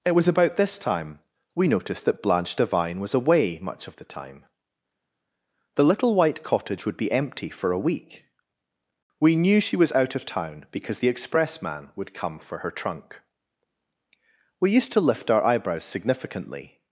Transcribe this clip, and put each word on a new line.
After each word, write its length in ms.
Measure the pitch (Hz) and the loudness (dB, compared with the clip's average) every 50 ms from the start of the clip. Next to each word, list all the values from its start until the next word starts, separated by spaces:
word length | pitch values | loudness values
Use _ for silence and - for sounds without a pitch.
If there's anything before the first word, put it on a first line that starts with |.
| _ | _
It 120 | 180 170 | 4 4
was 120 | 175 170 | 4 4
about 280 | 180 156 180 175 165 - | 4 4 4 2 2 2
this 240 | - 202 196 - - | 0 0 0 0 -2
time 400 | - 131 98 85 80 78 76 - _ _ _ _ _ _ _ | 0 -2 -2 -2 -2 -8 -12 -18 _ _ _ _ _ _ _
we 140 | 165 185 | 0 2
noticed 400 | 165 117 92 - - 90 - - | 2 2 0 0 -4 -8 0 0
that 160 | 123 - - | 0 -2 0
Blanche 340 | - 101 90 87 87 - - | 0 2 2 2 0 -2 0
Devine 460 | - 123 104 - 90 85 85 87 95 | -2 0 0 2 0 0 -2 -4 -6
was 120 | 98 104 - | -4 -2 -2
away 460 | 127 120 147 170 165 117 90 85 78 | 0 2 4 4 4 2 0 -4 -6
much 240 | 92 87 - - - | -10 -10 -10 -10 -14
of 120 | - - | -18 -16
the 80 | - - | -20 -20
time. 400 | - - - 69 67 67 69 71 _ _ _ _ _ _ _ _ _ _ _ _ _ _ _ _ _ _ _ _ _ _ _ _ _ _ | -16 -14 -14 -14 -14 -18 -20 _ _ _ _ _ _ _ _ _ _ _ _ _ _ _ _ _ _ _ _ _ _ _ _ _ _ _
The 80 | - 143 | 4 4
little 320 | 151 196 - - 240 214 | 4 4 4 2 2 4
white 260 | 190 165 160 - - | 4 2 2 2 -4
cottage 420 | - - - 104 - - 101 87 - | -2 -2 -2 -2 0 -4 -8 -4 -4
would 120 | 110 90 | -6 -4
be 160 | - 113 92 | -2 -2 0
empty 380 | 107 131 143 127 - - 98 80 | 0 -2 -2 -4 -8 -10 -10 -10
for 200 | - - - 92 | -8 -4 -2 -2
a 80 | 90 92 | -2 0
week. 460 | 113 160 175 - - _ - - _ _ _ _ _ _ _ _ _ _ _ _ _ _ _ _ _ _ _ _ | -2 -2 -4 -4 -8 _ -20 -20 _ _ _ _ _ _ _ _ _ _ _ _ _ _ _ _ _ _ _ _
We 160 | 151 160 165 | 4 4 4
knew 240 | 160 170 190 202 214 | 4 4 4 4 4
she 160 | 208 - - | 2 2 2
was 160 | 180 170 147 | 2 2 4
out 240 | - 135 131 131 - | 4 2 0 2 -2
of 100 | 131 - | -8 -8
town 400 | - - 98 82 80 76 76 73 _ | -6 -6 -6 -6 -6 -10 -16 -20 _
because 280 | - - - - 107 - | -10 -10 -6 -6 -6 0
the 100 | - 123 | 0 0
expressman 840 | 123 - - - - 160 160 151 - - 98 82 76 73 71 - _ | 0 0 -6 -2 0 0 0 0 -4 -6 -6 -8 -8 -10 -12 -14 _
would 200 | 98 98 - - | -10 -10 -10 -8
come 240 | - - 85 80 76 | -8 -8 -8 -8 -10
for 200 | - - - 82 | -14 -12 -12 -8
her 120 | - 85 | -8 -8
trunk. 500 | - - - 101 85 73 - _ - - _ _ _ _ _ _ _ _ _ _ _ _ _ _ _ _ _ _ _ _ _ _ _ _ _ _ _ _ | -8 -6 -6 -6 -8 -8 -14 _ -20 -20 _ _ _ _ _ _ _ _ _ _ _ _ _ _ _ _ _ _ _ _ _ _ _ _ _ _ _ _
We 120 | 180 196 | 0 4
used 200 | 208 254 247 - | 4 4 2 2
to 80 | - 226 | 0 2
lift 280 | 175 135 110 - - - | 4 4 2 2 0 2
our 160 | 113 107 - | 2 4 4
eyebrows 400 | 113 120 117 - 98 85 80 - | 2 0 0 0 -4 -4 -4 -4
significantly. 920 | - - 98 87 117 127 - - - - 98 - 55 67 69 69 76 _ _ _ _ | -4 -6 -4 -2 -2 -2 -2 -4 -10 -10 -10 -10 -8 -12 -14 -14 -16 _ _ _ _